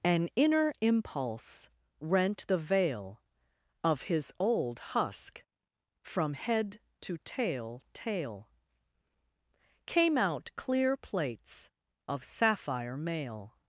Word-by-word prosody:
"An 170 -1 +4
inner 310 +3 +5
impulse 150 - 0 0.3
rent 185 +6 +2
the 190 - +5
veil 150 - 0 0.6
Of 155 -4 +3
his 160 -7 0
old 185 - 0
husk: - - -1 0.6
from 150 -2 -1
head 215 +6 -1 0.2
to 175 -3 -5
tail 125 - -3
tail 140 - -5 1.3
Came 335 -3 +5
out - - +1
clear 260 +1 +2
plates 150 - -3 0.4
of 140 -2 -4
sapphire 130 - +1
mail. 135 -10 -5
170 Hz, 95 wpm, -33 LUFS, -, 1.3 s, inner